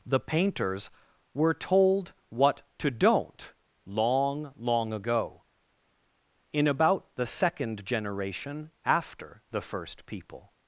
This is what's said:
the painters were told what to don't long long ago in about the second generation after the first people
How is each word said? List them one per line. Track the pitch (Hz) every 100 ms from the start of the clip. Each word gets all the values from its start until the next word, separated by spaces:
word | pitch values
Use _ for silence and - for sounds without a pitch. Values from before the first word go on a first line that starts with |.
the | - 127
painters | - 160 196 - 98 95 - - _ _ _
were | 135 160
told | 160 - 190 190 196 180 _ _
what | 120 139 - _ -
to | 147
don't | 117 202 196 78 - - _ _ _
long | - 101 113 131 139 143 147
long | - 120 120 110
ago | 107 107 117 92 - _ _ _ _ _ _ _ _ _ _ _
in | 151 151
about | 135 160 190 -
the | -
second | 123 - 180 - 117 107
generation | 95 117 107 101 98 92 139 147 156 _
after | 127 160 - - 76 - _
the | 110
first | - 98 85 - -
people | 101 - 67 - _